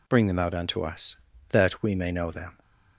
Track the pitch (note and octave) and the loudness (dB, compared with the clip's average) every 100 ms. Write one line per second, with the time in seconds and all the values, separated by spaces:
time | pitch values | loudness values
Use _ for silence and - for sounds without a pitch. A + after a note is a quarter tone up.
0 | _ B2+ G#2 F2+ F2 F2 E2+ - D#2+ - | _ 4 4 2 -2 -2 -6 -6 -6 -2
1 | - - _ - - A2+ F#2 - A2 F#2+ | -2 -2 _ -20 0 4 4 0 -4 -2
2 | F2+ F2 E2+ D#2+ E2 - _ _ _ | -4 -4 -6 -8 -16 -18 _ _ _